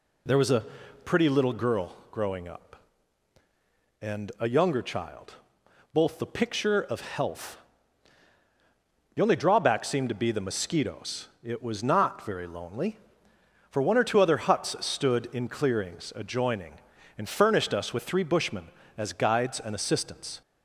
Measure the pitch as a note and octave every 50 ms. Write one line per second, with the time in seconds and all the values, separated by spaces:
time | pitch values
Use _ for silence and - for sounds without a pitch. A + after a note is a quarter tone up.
0 | _ _ _ _ _ - B2+ C#3 C3+ A2 C3+ A2+ G#2+ - - - - - - -
1 | - - F3 E3+ E3 D3 C3+ C#3 C3 B2+ C3 G2+ A2+ B2 A#2 G2+ F2 E2+ - -
2 | - - - A2+ G#2 G2 F#2+ F#2 F2 F2 E2 - _ _ - - _ _ _ _
3 | _ _ _ _ _ _ _ _ _ _ _ _ _ _ _ _ _ _ _ _
4 | - G#2+ G#2 G#2 G#2 G2 - _ A#2 A#2 A#2+ D3+ F3+ F#3 C#3+ A#2+ G2+ - - G2
5 | E2+ D#2 C#2+ A#1+ - - - - _ _ _ _ _ _ _ _ _ _ - D3+
6 | E3 D#3 - - A#2+ - - - - - - - - G#3+ G#3 G3+ - - A#2 -
7 | - - - - C#3 G2+ E2 - - - - - _ _ _ _ _ _ _ _
8 | _ _ _ _ _ _ _ _ _ _ _ _ _ _ _ _ _ _ _ _
9 | _ _ _ C#3+ F#3 A#3 F#3 A#2 B2 F3 G3+ A3+ E3 C3 A2 G#2+ - - - C#3
10 | C3 A#2+ A2+ F#2+ A#2 A#2 A2 G#2+ F#2+ F#2+ - - - - E3+ D#3+ B2 F#2+ D#2+ B1
11 | - - - - - - _ _ - A#2 A#2 A2+ B2 A#2 A2 G2+ A#2 B2+ D#3+ G3
12 | F#3 B2 - - - A2 G2 F2+ F2 F2 E2+ E2+ F2 E2+ F#2+ A#2 E3 A3 G#3+ -
13 | - _ _ _ _ _ _ _ _ _ _ _ _ _ - C#3+ C3 E3 A3 B3
14 | A#3 - - G#3 F#3+ E3 D#3 - - - F3 - - - - - - - - -
15 | - C3 B2 A#2+ A2+ - - A#2+ B2 A2+ - - D3 C3+ A#2+ A2 F#2+ F2+ F2 -
16 | - - - A2+ G#2+ F#2+ - B2 B2+ B2 A#2 G2+ F2 D#2 D2 - - _ _ -
17 | - - _ - G#2+ - - - G3+ A3 G#3+ E3 - - A2+ G2+ G2 - - A#2+
18 | - - - F#3 F#3+ C#3 E3+ E3 - - - F#2 E2 D#2 _ - - - _ -
19 | G#2+ F#2+ F#2 - B2+ G#2+ A2+ A#2 B2 B2+ - - - A2 G#2+ G2 - - D#3+ -
20 | - - - - - - - - _ _ _ _